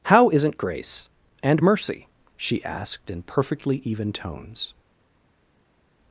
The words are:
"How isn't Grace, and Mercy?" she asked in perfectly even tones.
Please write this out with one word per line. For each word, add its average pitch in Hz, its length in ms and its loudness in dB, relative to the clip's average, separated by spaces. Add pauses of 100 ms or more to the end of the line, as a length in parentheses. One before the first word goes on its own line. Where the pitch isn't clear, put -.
"How 226 260 8
isn't 151 280 2
Grace, - 520 -6 (340)
and 151 200 4
Mercy?" - 480 0 (280)
she - 260 -4
asked - 480 -8
in 87 120 -8
perfectly 139 560 -2
even 107 340 -6
tones. - 640 -10 (1400)